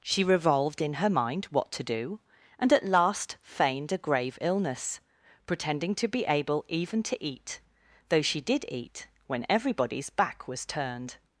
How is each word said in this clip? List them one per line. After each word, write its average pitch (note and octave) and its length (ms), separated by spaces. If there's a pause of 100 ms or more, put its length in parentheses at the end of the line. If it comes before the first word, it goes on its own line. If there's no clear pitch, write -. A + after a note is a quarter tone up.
She - 200
revolved D#3 580
in D3+ 140
her F3+ 140
mind C#3+ 360
what - 280
to - 100
do, B2 360 (400)
and B3+ 140
at - 120
last F#3 560
feigned C#3+ 500
a F#3+ 60
grave C3 440
illness, F3 580 (460)
pretending D#3+ 500
to - 120
be A#3 180
able D3 420
even F3 360
to - 200
eat, - 380 (480)
though D#3+ 120
she D3+ 200
did B3+ 260
eat - 400 (200)
when B2 200
everybody's D#3 600
back - 380
was B2+ 180
turned. B2+ 520 (240)